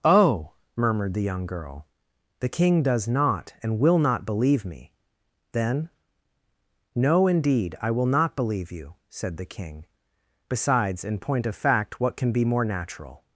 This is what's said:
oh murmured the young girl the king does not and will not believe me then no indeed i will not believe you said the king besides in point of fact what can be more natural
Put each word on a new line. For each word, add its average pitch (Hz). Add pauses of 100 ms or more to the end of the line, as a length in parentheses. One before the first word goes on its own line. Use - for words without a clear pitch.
oh 156 (220)
murmured 107
the 104
young 92
girl 76 (540)
the 127
king 175
does 120
not 123
and 110
will 165
not 131
believe 113
me 71 (580)
then 123 (1040)
no 156
indeed 139
i 113
will 123
not 143
believe 107
you 78 (140)
said 90
the 92
king 80 (640)
besides 117
in 104
point 127
of 110
fact 117
what 123
can 123
be 120
more 120
natural 85 (120)